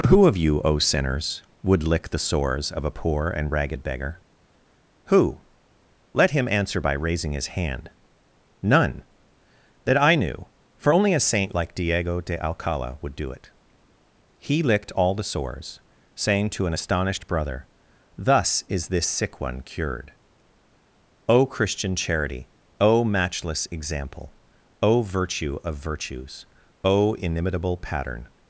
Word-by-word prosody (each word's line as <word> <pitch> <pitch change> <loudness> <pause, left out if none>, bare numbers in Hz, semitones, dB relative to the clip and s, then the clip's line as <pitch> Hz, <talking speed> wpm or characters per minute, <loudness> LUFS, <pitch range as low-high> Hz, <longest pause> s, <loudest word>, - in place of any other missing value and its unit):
"Who 190 0 +10
of - - +5
you, 75 -4 +2
O 75 -1 +3
sinners, 75 0 +1 0.2
would 95 -4 +4
lick 80 +1 0
the - - -3
sores 70 0 0
of 70 - -6
a 75 - -2
poor 75 +2 -2
and 75 -4 -3
ragged 70 -2 -2
beggar? 80 +7 -6 0.8
Who? - - +4 0.7
Let - - +6
him 140 -4 +1
answer 100 -3 0
by 70 - +1
raising 80 +1 -2
his 70 -1 -3
hand! 80 -9 -6 0.7
None! - - +3 0.8
That - - +4
I - - +8
knew, - - -3 0.3
for 145 - +3
only 190 +4 +5
a 155 - +3
saint 100 -5 +3
like 85 -1 -3
Diego 85 0 -1
de 85 -1 -6
Alcala 75 -5 -4
would 70 - -9
do 65 - -7
it. - - -17 0.9
He 155 +4 0
licked 105 -6 +1
all 95 0 +2
the 110 - -4
sores, - - -6 0.4
saying 105 +1 +1
to 95 -2 -2
an 85 - -2
astonished 95 +4 -1
brother, 75 -6 -4 0.5
'Thus - - +3
is 90 -3 -3
this 90 -2 +1
sick - - -2
one 65 0 -6
cured!' - - -7 1.2
O 125 +4 +7
Christian 100 -6 -2
charity! 75 -8 -2 0.3
O 110 +3 +6
matchless 90 - -1
example! 75 -4 -8 0.5
O 115 +4 +5
virtue 90 -7 -3
of 80 -4 -5
virtues! 70 -3 -8 0.4
O 100 +3 +4
inimitable 90 0 -2
pattern! 65 -8 -7
85 Hz, 140 wpm, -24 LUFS, 75-95 Hz, 1.2 s, Who